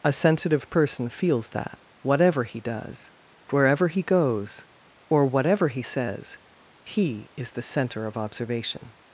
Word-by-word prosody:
A 145 - +4
sensitive 160 -1 +2
person 140 -7 +1
feels 120 -6 0
that, - - -7 0.2
whatever 140 +1 +4
he 115 -1 -10
does, 115 -2 -9 0.4
wherever 140 +5 +5
he 185 +3 -1
goes, 130 - +1 0.5
or 145 -3 +6
whatever 165 +8 +3
he 130 -3 -5
says, - - -6 0.5
he 135 - -2
is 125 -4 -9
the 120 - -7
center 120 -5 -3
of 110 - -7
observation. 115 +2 -5
135 Hz, 140 wpm, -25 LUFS, 120-160 Hz, 0.5 s, or